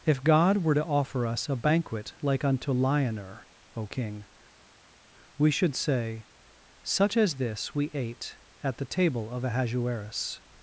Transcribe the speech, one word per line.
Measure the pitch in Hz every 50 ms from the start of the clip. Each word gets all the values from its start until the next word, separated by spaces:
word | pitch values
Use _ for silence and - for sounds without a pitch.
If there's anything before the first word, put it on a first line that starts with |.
| -
If | 156 143 131 131
God | 151 156 156 170 185 208
were | 208 170 160 147
to | 147 156
offer | 175 147 143 139 - - 131 120
us | 113 117 - -
a | - 139
banquet | 120 113 151 156 165 165 - 113 107 104 - - - -
like | 143 139 131 -
unto | 139 135 127 - 147
lioner, | 131 123 127 131 143 147 139 120 113 104 98 95 98 - - - - - - - -
O | 117 107
king, | 104 - 131 120 107 104 104 104 - - - - - - - - - - - - - - - - - - - - - - -
we | 147 156
should | 143 - 190 160 131
say, | - - - 135 123 117 113 113 113 - - - - - - - - - - - -
Such | - - - - 196 202 - 233
as | 220 180 143
this | 127 131 113 107 - - - -
we | 147 147 -
ate | - 143 123 113 117 - - - - - - - - -
at | - 139 127 -
the | 139
table | - - 190 185 165 127 120 107 110
of | 120 127 123
Ahasuerus." | 123 110 127 127 117 120 127 120 123 120 110 104 104 - - - - - - - - - -